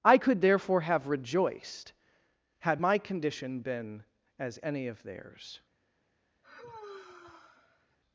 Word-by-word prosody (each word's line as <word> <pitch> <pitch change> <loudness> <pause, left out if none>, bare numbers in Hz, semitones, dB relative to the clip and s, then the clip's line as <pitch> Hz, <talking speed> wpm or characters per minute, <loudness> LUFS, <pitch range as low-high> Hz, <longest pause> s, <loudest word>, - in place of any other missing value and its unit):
I 255 - +10
could 260 -6 +3
therefore 190 -1 +4
have 160 -4 0
rejoiced, 145 +5 -3 0.7
had 160 -2 0
my 185 +5 +3
condition 150 -10 -5
been 115 -4 -8 0.3
as 125 -3 -8
any 145 -5 -5
of 115 -3 -11
theirs. - - -15
150 Hz, 95 wpm, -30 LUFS, 130-185 Hz, 0.7 s, I